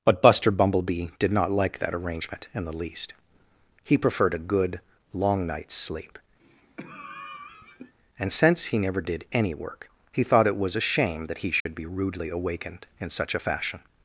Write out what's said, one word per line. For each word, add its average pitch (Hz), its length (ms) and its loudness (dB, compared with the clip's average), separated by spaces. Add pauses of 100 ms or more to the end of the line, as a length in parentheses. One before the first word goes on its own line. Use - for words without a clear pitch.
But 104 160 6
Buster 110 300 8
Bumblebee 92 560 2 (120)
did 95 120 2
not 98 200 2
like 98 280 0
that 87 140 -4
arrangement 87 600 -8
in 95 120 -6
the 80 60 -8
least. - 420 -8 (720)
He 143 140 4
preferred 101 360 2
a 85 60 -4
good, 90 400 0 (340)
long 98 320 0
night's 78 300 -6
sleep. - 420 -4 (2000)
And 98 140 0
since 170 340 4
he 117 120 0
never 95 220 0
did 82 320 -6
any 104 220 0
work - 340 -12 (240)
he 127 100 0
thought 113 240 6
it 101 100 2
was 95 200 0
a - 40 0
shame 80 460 0
that 85 120 -8
he 92 120 -2
should 80 240 -2
be 80 120 -8
rudely 90 420 -4
awakened 87 580 -6 (140)
in 90 80 -6
such - 260 -2
a 87 40 -2
fashion. - 420 -4 (260)